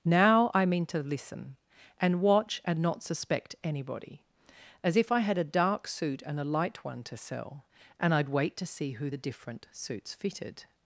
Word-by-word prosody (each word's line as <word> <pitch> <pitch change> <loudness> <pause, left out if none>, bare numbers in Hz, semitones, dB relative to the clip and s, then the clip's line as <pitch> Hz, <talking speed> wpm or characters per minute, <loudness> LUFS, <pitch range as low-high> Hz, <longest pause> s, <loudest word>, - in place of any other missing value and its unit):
"Now 215 +7 +7
I 190 0 +5
mean 175 -1 +2
to 160 -2 -3
listen, 135 -1 -8 0.4
and 180 -1 +3
watch, 205 +1 +4
and 170 -2 0
not 170 -1 0
suspect 165 -2 -3
anybody, 145 -5 -7 0.6
as 175 +1 +2
if 230 +1 +4
I 240 - +5
had 205 -4 +1
a 175 - +2
dark 180 +6 +1
suit 145 -5 -3
and 150 -1 -5
a - - -3
light 155 +4 -2
one 120 - -9
to 120 - -11
sell 135 +3 -10 0.3
and 170 -2 +3
I'd 150 -2 +2
wait 145 +3 0
to 185 - -5
see 145 -4 -6
who 140 +4 -5
the 140 0 -5
different 120 -4 -10
suits - - -8
fitted!" - - -8
165 Hz, 190 wpm, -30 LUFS, 140-185 Hz, 0.6 s, Now